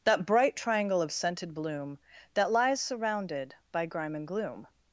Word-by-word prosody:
That 215 Hz, -4 st, +5 dB
bright 240 Hz, +8 st, +5 dB
triangle 205 Hz, -5 st, +2 dB
of 160 Hz, -3 st, 0 dB
scented 175 Hz, -1 st, -2 dB
bloom 145 Hz, -3 st, -6 dB, 0.3 s
That 205 Hz, +2 st, +3 dB
lies 255 Hz, +4 st, +4 dB
surrounded 205 Hz, -, -3 dB, 0.2 s
by 165 Hz, -1 st, -1 dB
grime 155 Hz, -2 st, -5 dB
and 150 Hz, +1 st, -8 dB
gloom? 205 Hz, +2 st, -5 dB
185 Hz, 160 wpm, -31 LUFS, 155-220 Hz, 0.3 s, That